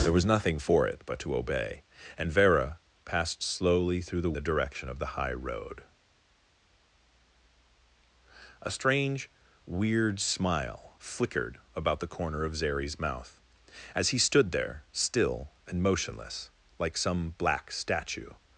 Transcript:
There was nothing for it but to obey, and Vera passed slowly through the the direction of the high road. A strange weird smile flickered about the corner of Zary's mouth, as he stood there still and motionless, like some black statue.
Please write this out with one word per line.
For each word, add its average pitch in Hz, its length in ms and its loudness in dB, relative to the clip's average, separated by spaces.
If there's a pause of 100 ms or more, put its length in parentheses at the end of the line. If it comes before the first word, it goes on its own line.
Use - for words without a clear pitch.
There 82 160 4
was 87 80 6
nothing 104 320 2
for 73 300 4
it - 180 -6
but 62 140 -6
to 69 160 -4
obey, 62 480 -4 (340)
and 82 140 -2
Vera 80 480 6 (260)
passed - 380 -2
slowly 90 580 2
through 87 200 -2
the 82 160 0
the 71 80 -4
direction 71 480 -2
of 65 80 -8
the 67 180 -6
high 65 160 -2
road. 64 520 -8 (2750)
A - 100 -6
strange 135 640 0 (340)
weird 107 540 2
smile 80 800 -2
flickered - 600 -4 (160)
about 78 260 0
the 85 80 -4
corner 80 360 -4
of 80 140 -4
Zary's 71 420 -2
mouth, 67 400 -6 (560)
as - 140 2
he 131 80 0
stood 113 340 4
there 64 400 -4
still 69 560 0 (180)
and 90 160 -2
motionless, 73 680 0 (280)
like 85 200 -2
some 87 400 0
black 78 340 0
statue. - 640 -6 (240)